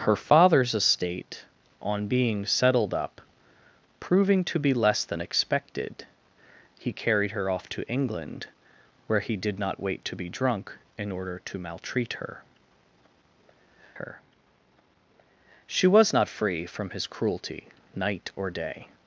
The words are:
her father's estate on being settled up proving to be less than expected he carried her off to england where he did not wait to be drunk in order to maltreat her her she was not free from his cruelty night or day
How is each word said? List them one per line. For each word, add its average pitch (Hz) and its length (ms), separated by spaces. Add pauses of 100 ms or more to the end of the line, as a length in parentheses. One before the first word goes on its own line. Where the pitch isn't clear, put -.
her 107 100
father's 151 580
estate - 680 (360)
on 104 280
being 113 400
settled 127 440
up 76 300 (800)
proving 190 460
to - 120
be 143 160
less 107 300
than - 180
expected - 840 (760)
he 120 120
carried 104 420
her 98 180
off 92 180
to - 180
england 110 600 (580)
where 107 140
he 110 160
did 101 240
not 98 200
wait 95 260
to - 100
be 90 120
drunk 101 440 (260)
in 104 140
order 92 340
to - 140
maltreat 87 540
her - 280 (1500)
her - 260 (1500)
she - 200
was 202 280
not 113 160
free 90 340
from 98 260
his - 160
cruelty 90 580 (300)
night 95 400
or 98 160
day 82 380 (200)